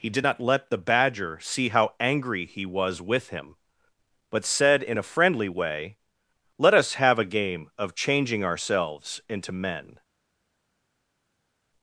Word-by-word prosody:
He 115 - -5
did 135 +6 -1
not 140 - +1
let 135 +2 0
the - - -1
badger 110 -9 +1
see 125 -3 -2
how 110 -2 +3
angry 120 - -1
he 100 +3 -9
was 95 -1 -3
with 120 +8 -2
him, - - -12 0.7
but - - -3
said 140 0 +5
in 115 -3 -5
a 105 - -1
friendly 165 - +2
way: 85 +3 -5 0.6
"Let - - +6
us - - +5
have 130 -3 +4
a 110 - +2
game 95 -6 -4
of 95 -5 -6
changing 135 -8 0
ourselves 75 -3 -3
into 100 -6 -8
men. 95 +1 -8
110 Hz, 145 wpm, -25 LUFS, 95-130 Hz, 0.7 s, Let